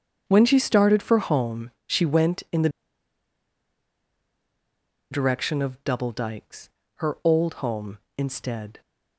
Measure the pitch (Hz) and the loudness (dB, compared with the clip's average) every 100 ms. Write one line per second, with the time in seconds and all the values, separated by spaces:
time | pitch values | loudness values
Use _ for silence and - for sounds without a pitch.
0 | _ _ _ 196 233 269 - 208 202 208 | _ _ _ 4 6 4 4 4 4 2
1 | - 226 - 147 117 113 113 _ - - | 2 0 2 0 0 -6 -12 _ -8 -2
2 | 160 160 160 180 - 160 156 - _ _ | 2 2 2 -2 -4 0 0 -2 _ _
3 | _ _ _ _ _ _ _ _ _ _ | _ _ _ _ _ _ _ _ _ _
4 | _ _ _ _ _ _ _ _ _ _ | _ _ _ _ _ _ _ _ _ _
5 | _ 147 135 127 - 147 139 131 - 123 | _ -2 -2 -2 -4 -2 -4 -4 -4 -4
6 | 123 113 113 110 _ - - _ _ _ | -4 -4 -6 -8 _ -20 -20 _ _ _
7 | 156 - 165 160 165 - 127 110 104 98 | -6 -2 0 2 0 -4 -6 -4 -8 -14
8 | _ - 139 - 127 113 104 110 _ _ | _ -8 -6 -6 -8 -8 -10 -16 _ _
9 | _ | _